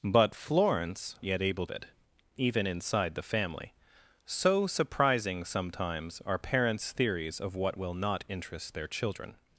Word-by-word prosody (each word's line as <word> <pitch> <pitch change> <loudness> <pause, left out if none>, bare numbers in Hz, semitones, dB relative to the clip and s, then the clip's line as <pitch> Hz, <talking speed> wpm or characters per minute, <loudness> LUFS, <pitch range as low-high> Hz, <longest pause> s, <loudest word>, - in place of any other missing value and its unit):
But 105 +1 +6
Florence 150 - +1
yet 95 -1 0
able 95 -2 0
it, - - -7 0.5
even 120 -5 +2
inside 90 -2 0
the - - -4
family; - - -2 0.5
so 195 +2 +4
surprising, 130 - +2
sometimes, 85 -3 -4
are 95 -2 0
parents' 120 -4 +1
theories 85 -10 0
of 95 -1 -6
what 95 0 -1
will 90 -2 -4
not 100 0 -1
interest 95 -4 -8
their - - -6
children. - - -4
95 Hz, 140 wpm, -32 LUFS, 90-120 Hz, 0.5 s, But